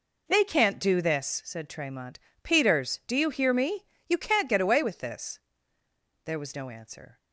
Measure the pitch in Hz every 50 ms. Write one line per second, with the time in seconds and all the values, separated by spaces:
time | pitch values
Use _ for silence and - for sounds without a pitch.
0 | _ _ _ _ _ _ 349 415 403 - - 320 233 202 - 131 - 196 185 180
1 | 165 170 151 139 139 - - - - - - 170 151 - - - 143 135 135 131
2 | 127 127 - - _ _ _ _ _ - 339 320 269 214 165 143 127 - - -
3 | _ - 240 269 311 320 247 - 269 262 247 247 262 311 415 381 _ _ _ _
4 | _ _ 339 330 - - 440 415 359 240 220 190 185 185 233 285 311 214 170 _
5 | - 120 110 - - - - _ _ _ _ _ _ _ _ _ _ _ _ _
6 | _ _ _ _ _ - 160 151 147 135 - 143 135 127 113 113 113 - - -
7 | - - 120 _ _ _